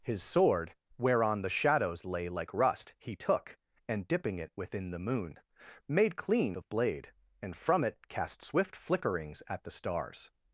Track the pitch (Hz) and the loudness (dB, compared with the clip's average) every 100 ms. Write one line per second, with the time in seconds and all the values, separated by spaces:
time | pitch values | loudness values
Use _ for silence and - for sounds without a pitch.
0 | - 104 - 170 185 92 82 - _ - | -2 -4 2 4 6 4 -2 -12 _ 0
1 | 123 120 110 107 95 - 147 151 95 85 | 4 4 4 2 -2 2 4 4 2 -2
2 | 92 90 87 87 85 98 127 - - _ | -4 -4 -2 -4 -4 2 2 2 -10 _
3 | - 104 - 175 - - _ _ - 107 | -12 -6 0 0 0 -20 _ _ -4 -4
4 | 90 180 117 92 80 - - 101 92 87 | 0 -2 0 -4 -8 -8 -6 -6 -6 -6
5 | 98 127 85 - _ _ - - - 156 | -2 -2 -4 -12 _ _ -20 -20 0 2
6 | 214 - - 233 127 90 - 107 120 73 | 2 0 0 2 2 -2 -4 0 0 -2
7 | - _ _ _ 101 85 - 175 117 - | -10 _ _ _ -10 -2 2 2 2 -4
8 | _ - 87 - - 156 196 - - 185 | _ -6 -4 -6 -2 -2 -2 -8 -2 0
9 | 117 87 78 - - - - - 101 87 | 0 -2 -4 -10 -8 -8 -8 -8 -4 -4
10 | 60 - - _ _ | -4 -10 -18 _ _